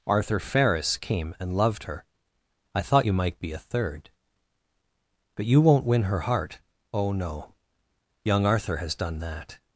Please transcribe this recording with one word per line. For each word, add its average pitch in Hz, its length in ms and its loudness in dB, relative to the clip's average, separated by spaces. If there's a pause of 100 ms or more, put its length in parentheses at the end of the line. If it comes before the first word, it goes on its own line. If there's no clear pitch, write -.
"Arthur 104 320 0
Ferris 101 580 0
came 82 420 -6
and 90 160 -6
loved 107 280 0
her. - 220 -12 (680)
I 98 80 -2
thought 135 260 2
you 107 100 0
might 90 260 -2
be 82 120 -8
a 78 80 -8
third 80 500 -6 (1300)
But 113 120 -4
you 127 120 8
won't 151 280 6
win 120 160 4
her 95 180 0
heart, 104 380 -4 (340)
oh 101 200 -2
no! 82 420 -6 (680)
Young 101 220 2
Arthur 104 320 0
has 80 160 -6
done 82 280 -6
that. 80 360 -10 (180)